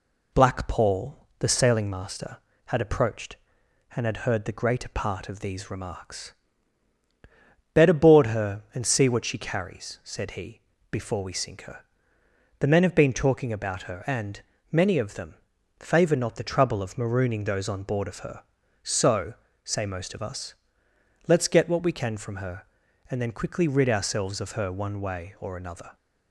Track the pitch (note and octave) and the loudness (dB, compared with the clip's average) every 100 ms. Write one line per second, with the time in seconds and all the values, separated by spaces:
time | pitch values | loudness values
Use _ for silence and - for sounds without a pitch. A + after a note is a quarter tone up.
0 | _ _ _ - B2+ - - - G#2+ F#2+ | _ _ _ 4 4 4 -4 2 2 2
1 | B2+ - _ _ A#2 - B2+ A2 G2+ F#2 | -4 -14 _ _ -2 4 4 4 0 -6
2 | F#2+ - - - _ _ - A#2+ G#2 - | -8 -10 -12 -14 _ _ -6 -4 -4 0
3 | A#2 - - - _ _ _ _ _ - | 0 -2 -16 -18 _ _ _ _ _ -4
4 | A#2 G#2 - A2+ G#2 A2 A#2 B2 - - | -2 -2 -2 0 -2 -4 -2 -2 -4 -4
5 | G#2+ F#2+ - G2 G2+ F#2 - F#2+ F#2 D#2+ | -4 -4 -8 -8 -8 -8 -10 -10 -10 -12
6 | - - - _ _ _ _ _ _ _ | -14 -16 -16 _ _ _ _ _ _ _
7 | _ _ - _ _ _ _ - E3 D#3 | _ _ -20 _ _ _ _ 6 6 8
8 | D#3+ D3+ A#2+ A2+ G#2 G2+ _ C3+ A#2 - | 10 10 8 0 -2 -4 _ -6 -2 4
9 | C3+ A#2 - A2+ - G#2 F2 - - - | 4 4 -2 -8 -6 -6 -8 -14 -16 -16
10 | - - G2 - F2 A2+ _ _ _ A2+ | -14 -10 -8 -8 -12 -16 _ _ _ -8
11 | - G#2 F#2+ F2 - F#2+ - - _ _ | -4 -6 -4 -8 -10 -12 -16 -18 _ _
12 | _ _ _ _ _ _ C#3 D#3+ F3+ - | _ _ _ _ _ _ 4 6 6 6
13 | C#3+ - C#3 B2 B2 G#2 G2 F#2 - F2+ | 4 4 0 0 -4 -6 -6 -6 -10 -10
14 | - B2+ G2+ G2+ _ _ _ D#3 G3 E3 | -6 -4 -6 -10 _ _ _ 2 2 2
15 | G#2 - E2 - _ _ _ _ - E3 | -2 -8 -12 -16 _ _ _ _ 0 4
16 | F3 C#3 A#2 - A2 - B2+ G#2+ F#2+ - | 4 2 0 -6 -4 2 2 2 -4 -4
17 | A#2 B2 B2+ A2 G#2 G2 G2 G2 G2 G2+ | -2 0 0 0 -2 -2 -4 -6 -4 -4
18 | F#2 - - - _ _ _ _ - - | -4 -8 -12 -14 _ _ _ _ -6 2
19 | D3 G#2+ D#2 - _ _ - - G#2 F#2 | 2 2 -4 -14 _ _ -8 -4 -4 -6
20 | - - A2 - - - _ _ _ _ | -8 -10 -10 -10 -14 -16 _ _ _ _
21 | _ _ - E3+ - E3+ D#3+ E3+ F3 - | _ _ 2 4 6 2 4 0 -2 -2
22 | A#2 G#2+ - F#2+ F#2+ F#2 - _ _ _ | -6 -6 -8 -10 -10 -12 -18 _ _ _
23 | _ B2+ A#2+ - F3 - E3 C#3 B2+ G#2+ | _ -4 -4 -4 -6 0 2 4 4 2
24 | - A2 F#2+ G2 G2+ - F#2+ F#2 G2+ G2+ | 0 -2 -4 -6 -6 -4 -4 -4 -6 -4
25 | G2 F2+ F2 - G2+ F2+ F2+ E2+ - - | -6 -8 -10 -12 -10 -10 -10 -12 -16 -20
26 | _ _ _ | _ _ _